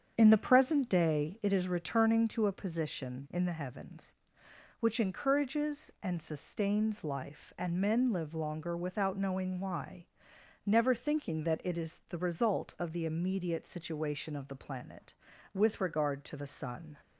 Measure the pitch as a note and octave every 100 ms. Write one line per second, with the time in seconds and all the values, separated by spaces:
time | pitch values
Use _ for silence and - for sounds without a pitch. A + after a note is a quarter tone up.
0 | _ - A3 G#3+ - B3+ C4 D4 B3+ F3+
1 | E3 D3+ D3+ G3 G3+ F#3+ F3+ F3 - A3+
2 | A3+ A3+ A3+ - G#3 F#3+ F#3 E3 D3+ -
3 | B2+ B2+ C#3 F3 F3+ D#3+ C3+ C3+ D3 -
4 | - _ _ _ - - - _ A3+ -
5 | G3 - C4+ C#4+ C#4 D4 D4+ C#4+ - _
6 | F#3+ F3 - D3 - - G3+ G#3 A3 G#3
7 | D3+ C#3 - D3 - - F3+ F3 G3 A#3
8 | B3+ F#3 D3+ D#3+ D3+ D#3 F3 E3+ F3+ G#3+
9 | G3 G3 G3 F#3 F#3 F3+ F#3+ E3+ C#3 -
10 | - _ - - - _ - A3 A#3 B3
11 | - D4+ - D#3+ D#3 D#3+ F#3 E3+ D#3+ -
12 | _ E3 F3+ E3 A3+ D3+ - - E3+ E3
13 | D#3+ D#3+ F3+ F#3+ F3 E3 - E3+ - D3+
14 | D3+ D3 - D3 C3+ C#3 - C3 - -
15 | - - - - - F#3+ G#3+ - F#3 D#3
16 | D3 C#3 - C#3 C#3+ - B2+ B2 D3+ D3
17 | _